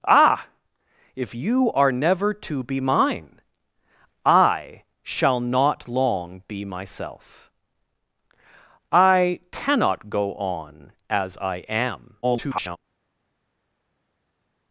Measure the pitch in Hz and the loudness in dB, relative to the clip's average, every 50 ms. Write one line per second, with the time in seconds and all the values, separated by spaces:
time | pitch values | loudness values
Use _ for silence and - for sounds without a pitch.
0 | - - 185 277 311 262 - - - _ _ _ _ _ _ _ _ _ _ _ | 4 4 6 6 6 4 2 0 -6 _ _ _ _ _ _ _ _ _ _ _
1 | _ _ _ 127 127 - - 117 139 202 247 262 262 233 - 135 139 135 127 123 | _ _ _ -8 -8 -6 -6 -6 -2 0 0 2 0 2 2 2 2 2 2 2
2 | 143 165 185 170 196 208 208 208 - - 156 135 123 - 135 135 131 135 135 180 | 2 0 0 2 0 -4 -4 -4 -8 -6 -6 -6 -4 -4 -4 -2 0 2 2 2
3 | 247 294 165 90 78 - _ _ _ _ _ _ _ _ _ _ _ _ _ _ | 2 2 0 -6 -10 -16 _ _ _ _ _ _ _ _ _ _ _ _ _ _
4 | _ _ _ _ _ 139 165 185 180 127 90 78 76 71 - - _ _ _ _ | _ _ _ _ _ 4 6 6 6 4 2 -2 -8 -14 -18 -20 _ _ _ _
5 | _ - - - 165 139 127 123 123 123 123 127 139 143 - _ - 120 120 127 | _ -10 -4 0 2 2 2 2 0 0 2 2 2 2 0 _ -8 -4 -2 0
6 | 135 123 104 90 87 87 92 92 - - 107 98 101 98 95 90 95 - - - | 0 0 0 -2 -6 -8 -12 -16 -12 -10 -8 -8 -8 -8 -8 -8 -10 -10 -10 -10
7 | 90 76 57 - - - - - - _ _ _ _ _ _ _ _ _ _ _ | -10 -10 -10 -16 -20 -20 -20 -20 -20 _ _ _ _ _ _ _ _ _ _ _
8 | _ _ _ _ _ _ _ _ _ _ - - - _ _ _ _ _ 151 175 | _ _ _ _ _ _ _ _ _ _ -20 -20 -20 _ _ _ _ _ 4 4
9 | 190 190 185 185 180 180 180 - _ _ - - - - 294 254 151 101 95 - | 6 6 6 4 2 0 -2 -6 _ _ -14 -6 -2 0 2 2 2 2 0 -2
10 | - 107 104 104 101 98 - - 98 95 90 82 78 76 76 76 73 - _ _ | -6 -4 -2 -2 -2 -2 -4 -4 -4 -4 -4 -6 -8 -12 -16 -20 -20 -20 _ _
11 | _ _ 110 101 95 95 92 - 98 95 90 90 - - 110 110 123 123 92 64 | _ _ 0 0 0 -2 -6 -6 -4 -4 -4 -6 -6 -6 -4 -4 -2 -4 -6 -8
12 | 58 - 101 _ - 127 123 120 - - 85 - - 90 87 - _ _ _ _ | -14 -20 -16 _ -2 -2 -2 -2 -4 -6 -6 -6 -6 -6 -10 -12 _ _ _ _
13 | _ _ _ _ _ _ _ _ _ _ _ _ _ _ _ _ _ _ _ _ | _ _ _ _ _ _ _ _ _ _ _ _ _ _ _ _ _ _ _ _
14 | _ _ _ _ _ _ _ _ _ _ _ _ _ _ | _ _ _ _ _ _ _ _ _ _ _ _ _ _